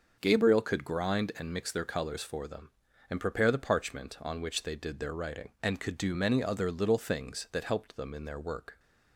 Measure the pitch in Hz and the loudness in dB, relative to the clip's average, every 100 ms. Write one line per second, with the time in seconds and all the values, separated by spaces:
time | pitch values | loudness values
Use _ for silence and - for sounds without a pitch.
0 | _ _ 95 110 113 110 110 92 - 82 | _ _ 4 6 8 6 4 -2 -2 -2
1 | 90 101 104 - 82 87 - 85 82 87 | 0 0 0 -4 -6 -4 -4 -4 -2 -2
2 | 78 73 - 78 71 73 76 _ _ _ | -2 -6 -6 -6 -8 -10 -16 _ _ _
3 | _ 92 98 - 110 135 - 85 - - | _ -4 -2 4 6 6 6 2 2 -10
4 | 65 - 78 82 82 - - 78 80 73 | -12 -10 -6 -4 -2 -4 -4 -6 -6 -4
5 | 73 80 85 - - _ 104 92 - 87 | -4 -4 -6 -6 -12 _ -2 -2 -4 -2
6 | 98 87 101 127 104 101 92 85 104 113 | 0 2 2 2 2 0 -2 0 2 2
7 | - 80 64 - - 85 - 107 - - | 2 -4 -4 -10 -6 -6 -2 -2 -2 -10
8 | 69 73 76 73 80 73 - - _ _ | -8 -8 -8 -8 -8 -8 -10 -20 _ _
9 | _ | _